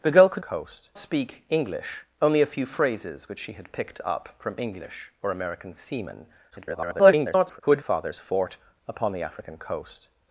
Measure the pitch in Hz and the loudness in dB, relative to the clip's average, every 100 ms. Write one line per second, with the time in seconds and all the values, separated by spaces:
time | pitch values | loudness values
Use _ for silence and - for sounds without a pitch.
0 | 160 160 185 - - 82 78 - - - | 8 8 8 6 -8 -10 -10 -18 -18 -16
1 | - 147 123 - _ 160 117 82 - - | -4 -2 -2 -10 _ -2 0 -6 -8 -12
2 | - _ 151 151 147 - 123 - 143 107 | -16 _ 2 4 2 0 -6 0 0 0
3 | 90 69 - 98 - 104 92 - 113 - | -8 -12 -12 -12 -10 -14 -12 -8 -8 -8
4 | - 85 - _ - 98 120 92 73 - | -6 -6 -6 _ -8 -6 -6 -8 -14 -16
5 | - _ 101 92 90 85 95 85 - 131 | -18 _ -4 -4 -6 -8 -12 -14 -8 -6
6 | 87 50 - _ _ - - - 175 175 | -6 -12 -20 _ _ -16 -10 -6 -4 8
7 | 196 156 143 185 180 - - 139 - 87 | 8 8 2 2 0 -2 2 2 2 -2
8 | 82 78 - 95 90 - _ _ - - | -2 -10 -4 -2 -2 -6 _ _ -14 -4
9 | 107 92 78 - - 80 - 82 - - | -4 -2 -6 -8 -14 -16 -8 -8 -8 -20
10 | - _ _ | -20 _ _